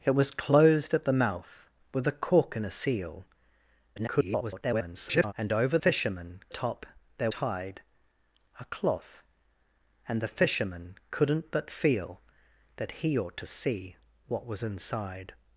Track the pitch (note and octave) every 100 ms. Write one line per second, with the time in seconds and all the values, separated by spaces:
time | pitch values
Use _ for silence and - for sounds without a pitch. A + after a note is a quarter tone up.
0 | - C3+ C#3 - - C#3 D#3+ D#3 - D#3+
1 | - C3 A#2 F2+ - - - _ _ C3
2 | C3+ - - F3+ - A2+ G#2 - - A2+
3 | E2+ E2 - _ _ _ _ _ _ -
4 | A2+ - F3+ A2+ A2 - B2+ A2+ F2 F2
5 | - D3+ G#3 - G#2+ G#2+ B2+ D#3+ F3+ -
6 | A2 F2+ F2 F2+ - - A#2+ - - -
7 | _ - A2+ - B2+ F#2 F#2+ G2 _ _
8 | _ _ _ _ _ - - - F3+ F#2
9 | - - _ _ _ _ _ _ _ _
10 | - A2+ A2 - F3 - G2+ F2 F2 F#2+
11 | _ - C#3+ D#3 D#3+ D#3 - - D#3 A2+
12 | F2 F#2 _ _ _ _ _ - G#2+ -
13 | D#3+ C3+ F#2 - - - C#3+ G#2 F#2 -
14 | _ _ - A#2+ A#2+ G#2 A2+ G2 - A2+
15 | G2 F#2 F#2 - _